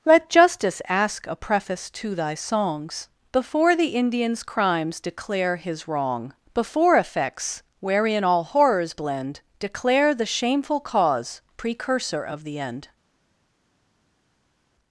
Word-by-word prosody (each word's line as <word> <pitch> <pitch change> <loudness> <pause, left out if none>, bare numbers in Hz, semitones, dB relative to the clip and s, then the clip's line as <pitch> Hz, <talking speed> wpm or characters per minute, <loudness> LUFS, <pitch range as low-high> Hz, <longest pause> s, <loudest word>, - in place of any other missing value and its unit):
Let 320 0 +7
Justice 335 - +6
ask 205 +3 0
a 165 - -5
preface 195 -1 -3
to 215 -3 -7
thy 155 -3 -3
songs, 165 -4 -3 0.2
Before 310 +7 +3
the 335 -3 +2
Indian's 240 -2 0
crimes 170 -6 -1
declare 180 0 -3
his 165 -2 -8
wrong; 130 -4 -3 0.2
Before 310 +9 +4
effects, - - -1 0.2
wherein 210 +1 +1
all 175 -2 +3
horrors 210 - +3
blend, 140 -2 -6 0.2
Declare 255 +8 +2
the 230 -4 -2
shameful 275 +6 0
cause, - - 0 0.2
precursor 235 - -3
of 150 +1 -10
the 150 -1 -9
end. 135 0 -8
205 Hz, 115 wpm, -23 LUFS, 165-255 Hz, 0.2 s, Let